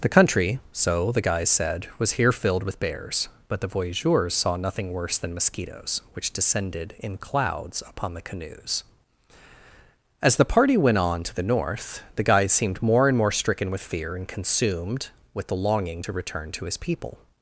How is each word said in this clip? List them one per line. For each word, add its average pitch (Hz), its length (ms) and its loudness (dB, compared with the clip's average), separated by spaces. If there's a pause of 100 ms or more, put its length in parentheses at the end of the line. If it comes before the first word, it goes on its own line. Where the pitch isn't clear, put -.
The 117 80 2
country, 110 500 6 (120)
so 87 400 0
the 120 100 0
guys 85 260 0
said, 85 380 0 (140)
was 110 140 0
here 120 180 4
filled 95 320 0
with 95 160 -6
bears, - 500 -4 (180)
but 104 140 -4
the 98 60 -2
voyageurs 92 680 0
saw 87 240 0
nothing 95 360 -4
worse 87 260 -4
than 85 160 -6
mosquitoes, - 680 -6 (120)
which - 200 -6
descended 95 680 -2
in 101 180 -8
clouds 82 680 -4
upon - 280 -8
the - 80 -10
canoes. - 640 -8 (1400)
As - 160 4
the 135 80 6
party 262 320 4
went 123 200 6
on 87 260 2
to - 120 -8
the 87 80 -2
north, 95 580 -2 (140)
the 107 80 -2
guide 101 260 6
seemed 95 320 0
more 120 280 6
and 127 80 4
more 107 140 4
stricken - 380 0
with 92 120 -4
fear 82 340 -6
and 92 100 -6
consumed 98 840 -2 (260)
with 165 140 -6
the 98 80 0
longing 92 460 0
to 101 100 -6
return 82 400 -6
to - 140 -8
his 87 120 -6
people. - 400 -6 (240)